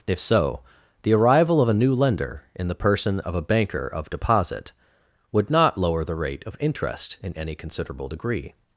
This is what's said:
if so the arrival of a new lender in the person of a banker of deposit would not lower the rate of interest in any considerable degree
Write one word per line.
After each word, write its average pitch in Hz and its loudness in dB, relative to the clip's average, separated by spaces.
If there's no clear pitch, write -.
if 95 0
so 78 2
the 107 4
arrival 147 6
of 117 4
a 110 4
new 127 4
lender 98 0
in 90 -4
the 87 -2
person 101 0
of 87 -6
a 85 0
banker 92 0
of 80 -8
deposit - -2
would 104 2
not 160 2
lower 82 2
the 82 -4
rate 71 -6
of - -10
interest - -4
in 90 -6
any 78 -6
considerable 76 -8
degree 82 -6